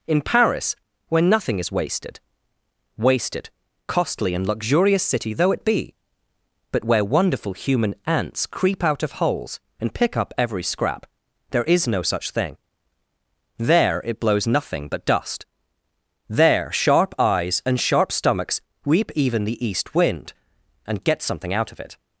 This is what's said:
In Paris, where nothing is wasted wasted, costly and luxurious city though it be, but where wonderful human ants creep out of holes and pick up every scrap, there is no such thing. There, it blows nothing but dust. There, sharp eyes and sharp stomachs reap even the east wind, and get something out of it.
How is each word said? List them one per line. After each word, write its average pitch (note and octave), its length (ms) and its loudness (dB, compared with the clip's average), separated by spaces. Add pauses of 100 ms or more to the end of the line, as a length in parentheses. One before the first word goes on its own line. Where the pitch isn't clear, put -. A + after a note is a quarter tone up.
In D3+ 140 2
Paris, D3+ 540 0 (340)
where D#3+ 120 2
nothing F3 380 2
is F2 120 -6
wasted - 480 -4 (800)
wasted, A#2+ 520 0 (380)
costly G#2 480 0
and F#2 100 0
luxurious C3+ 560 2
city A2+ 320 -4
though E3+ 180 2
it - 140 -6
be, G#3+ 300 -2 (760)
but B2 140 -2
where A2+ 180 4
wonderful C3 500 0
human A2+ 420 0 (100)
ants C3 400 -2
creep - 380 -2
out D3+ 180 0
of D#3 120 -4
holes G2 460 -4 (200)
and A2+ 160 -4
pick A#3+ 200 0
up G#2+ 220 -2
every A2+ 240 -2
scrap, - 460 -4 (420)
there A#2+ 140 0
is E3+ 240 2
no G2+ 160 0
such - 260 -4
thing. E2 280 -4 (1000)
There, A#2 480 4
it A2+ 140 -6
blows G#2 260 2
nothing A2+ 420 -2
but F2 200 -4
dust. - 400 -2 (800)
There, A2 420 2
sharp D#3+ 460 2
eyes F#2 480 0
and B2+ 140 0
sharp - 320 0
stomachs - 500 -2 (240)
reap F3 300 2
even A#2 300 0
the A#2 200 -2
east - 300 -6
wind, B2+ 380 0 (520)
and G#2+ 180 -4
get - 200 0
something F2+ 300 -4
out A2 180 -2
of - 80 -16
it. - 180 -14 (240)